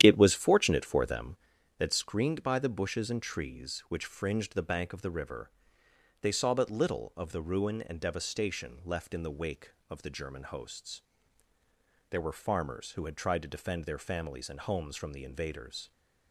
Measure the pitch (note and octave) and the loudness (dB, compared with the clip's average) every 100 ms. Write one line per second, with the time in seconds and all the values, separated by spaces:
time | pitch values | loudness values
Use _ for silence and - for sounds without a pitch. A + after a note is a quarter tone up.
0 | G#2+ G#2 G2+ - - G3+ - D2+ - C#2 | 12 12 8 8 4 6 6 2 2 0
1 | C2 A#1 A#1 - _ _ _ _ F2 - | 0 -4 -6 -14 _ _ _ _ 0 0
2 | - G#2 C#3 D#3+ C3+ C3 C3+ G2 G2 A#2+ | 0 0 0 -2 -2 0 0 0 -2 -2
3 | G#2+ A#2+ - - C#2 B1+ C2+ - - E2+ | -2 -4 -4 -4 -6 -8 -10 -10 -4 -6
4 | - - G2 G#2+ G#2 G2 D#2+ F2 F2+ F#2 | -4 -2 0 0 0 -2 -2 -2 -2 -4
5 | F#2+ E2 C#2 B1 A1 _ _ _ _ _ | -4 -4 -6 -10 -12 _ _ _ _ _
6 | _ _ G#2 G2+ B2+ B2 G#2 G#2+ E3+ C2 | _ _ 0 2 2 4 2 2 0 0
7 | G#1+ - E2 F2 D#2+ F#2+ G2+ A2 - E2 | -6 -6 -4 -4 0 2 2 -2 -6 -4
8 | F2 E2+ - - G#2+ - B1 C2 E2+ E2+ | -4 -2 -4 -2 -2 -2 -10 -12 -4 -4
9 | - E2+ D#2+ C#2+ D#2+ D2+ - _ _ D#2 | -4 -6 -6 -4 -4 -4 -14 _ _ -10
10 | D2+ C2 C2+ C2+ C#2 C2+ A#1 - - - | -10 -8 -10 -10 -10 -10 -10 -14 -12 -16
11 | _ _ _ _ _ _ _ _ _ _ | _ _ _ _ _ _ _ _ _ _
12 | _ F2+ D#2+ - - G2 D2 A1+ - - | _ -2 -2 -4 0 0 0 -6 -10 -8
13 | D#2+ D2+ F#2+ F2 D#2 - - F2 D#2+ C#2+ | -6 -4 0 0 -2 -8 -4 -4 -4 -8
14 | - F2 D#2+ C2 - C#2+ - F#2+ D2+ - | -4 -4 -4 -8 -10 -8 -2 -2 -2 -8
15 | D#2+ C#2 C2+ C#2 D#2+ D2 A#1 - - _ | -8 -8 -10 -6 -6 -6 -12 -14 -14 _
16 | _ _ _ | _ _ _